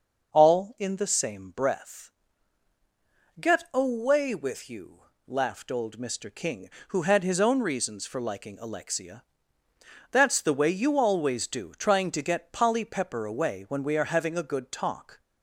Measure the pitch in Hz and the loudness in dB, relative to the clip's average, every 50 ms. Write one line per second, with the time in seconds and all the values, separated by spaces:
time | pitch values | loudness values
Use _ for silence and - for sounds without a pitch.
0 | _ _ _ _ _ _ - 156 151 160 170 180 196 196 254 _ 202 190 196 185 | _ _ _ _ _ _ 6 8 8 8 8 6 0 -6 -8 _ -4 -4 -2 -2
1 | 208 190 - - - 113 104 98 95 95 90 - 131 135 107 - - - - - | -2 0 0 -2 -2 -4 -8 -10 -14 -12 -4 0 0 0 0 -2 -10 -20 -20 -20
2 | - - _ _ _ _ _ _ _ _ _ _ _ _ _ _ _ _ _ _ | -20 -20 _ _ _ _ _ _ _ _ _ _ _ _ _ _ _ _ _ _
3 | _ _ _ _ _ _ _ 165 - 320 349 - - _ - 254 269 262 240 226 | _ _ _ _ _ _ _ -2 2 4 4 4 2 _ 0 0 2 2 0 0
4 | 226 254 285 294 285 269 226 151 139 131 113 - - - 120 104 85 82 87 90 | 2 4 4 4 4 0 -2 -2 -2 -4 -4 -4 -10 -12 -12 -12 -12 -14 -18 -20
5 | _ _ _ _ _ - 123 135 131 117 98 - - - 131 123 113 113 107 110 | _ _ _ _ _ -4 -2 0 0 0 -2 -8 -8 -4 -4 -2 -2 -4 -6 -8
6 | 123 113 - - - 104 _ - - 165 127 95 92 - - - - _ - 190 | -8 -8 -8 -8 -10 -14 _ -6 -6 -6 -6 -6 -12 -20 -20 -20 -12 _ -2 -2
7 | 151 190 202 202 175 185 185 170 202 226 269 269 233 175 139 120 - - 107 98 | 2 4 4 4 4 2 2 4 4 4 4 2 0 -2 -2 -4 -4 -6 -6 -12
8 | - - - 131 120 113 101 98 - 110 98 92 117 113 107 90 85 - - - | -12 -8 -6 -6 -4 -4 -6 -8 -10 -16 -14 -12 -10 -10 -10 -10 -8 -8 -8 -8
9 | 95 85 98 117 _ _ _ _ _ _ _ _ _ _ _ _ - - - - | -8 -12 -18 -20 _ _ _ _ _ _ _ _ _ _ _ _ -20 -20 -20 -20
10 | - _ - 247 277 254 - - - 160 143 131 147 160 185 185 233 302 285 285 | -20 _ 4 4 4 4 2 -2 0 0 2 2 2 2 2 0 0 0 2 4
11 | 247 214 196 175 147 139 127 117 - - - 127 95 82 - _ - 214 196 190 | 4 4 2 2 0 0 -2 -2 -6 -6 -6 -8 -8 -10 -12 _ 2 2 2 2
12 | 190 175 - 156 139 - 170 165 - _ - - 233 233 226 233 214 - - 196 | 2 -2 -4 -4 -2 -2 -4 -4 -4 _ -2 2 2 2 2 0 -4 -4 -4 -6
13 | 185 - - 117 107 104 110 123 165 139 101 95 98 _ 139 139 135 147 151 151 | -6 -4 -4 -6 -6 -6 -2 -2 -2 -2 -2 -8 -8 _ -6 -4 -2 0 0 0
14 | 151 - 165 165 160 165 165 175 160 - 147 131 123 _ - - - 170 101 - | 0 0 0 0 0 0 -4 -4 -4 -2 -4 -6 -6 _ -8 -4 -4 -4 -4 -6
15 | - - - _ _ _ _ _ | -14 -20 -20 _ _ _ _ _